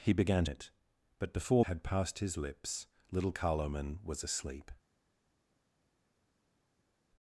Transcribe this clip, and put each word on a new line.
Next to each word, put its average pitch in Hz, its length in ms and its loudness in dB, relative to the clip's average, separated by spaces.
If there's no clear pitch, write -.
He 104 100 6
began 92 320 6
it, - 260 -4
but 92 140 -4
before 120 320 4
had 87 220 0
passed 95 340 -2
his 95 180 -4
lips, - 500 -8
little 92 180 0
Carloman 76 720 -2
was 78 220 -8
asleep. - 480 -8